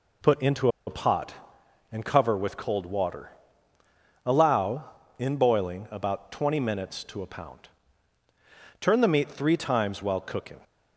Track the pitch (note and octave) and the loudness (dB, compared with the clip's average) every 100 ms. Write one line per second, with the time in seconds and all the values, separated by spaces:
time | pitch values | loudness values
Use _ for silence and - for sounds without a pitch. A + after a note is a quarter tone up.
0 | _ _ - C#3+ C3+ A#2 B2+ - - - | _ _ 2 4 2 2 0 0 -12 -2
1 | B2+ F2+ C2+ - - _ _ _ _ A2 | 0 0 -4 -16 -20 _ _ _ _ -10
2 | - C#3+ A#2 G2+ G2 - - G#2 F2+ G2 | 2 4 4 0 -2 -4 -4 -4 -4 -4
3 | F2+ D2+ - - _ _ _ _ _ _ | -4 -6 -18 -20 _ _ _ _ _ _
4 | _ _ B2 C3+ D#3+ A#2+ G2 C3+ D3 - | _ _ 0 4 4 4 0 -4 -10 -20
5 | _ - B2+ C#3 B2 A2 F2+ F2+ A2 G#2 | _ -6 -4 2 4 4 0 -8 -10 -6
6 | G2 G2 - - D3 D3+ A#2+ G2+ F#2 - | -4 -4 -8 -4 -2 0 -2 -4 -8 -12
7 | - G#2 F#2 - D#2+ B1+ - _ _ _ | -12 -12 -12 -12 -14 -18 -20 _ _ _
8 | _ _ _ _ _ - - _ - A#3 | _ _ _ _ _ -20 -20 _ 2 4
9 | A3+ D3 C#3+ - D3 E3 - B2 G2+ F#2+ | 4 2 0 -2 0 0 2 0 0 -2
10 | G2 F#2+ - G2 - C2+ _ _ _ | -4 -4 -4 -8 -8 -20 _ _ _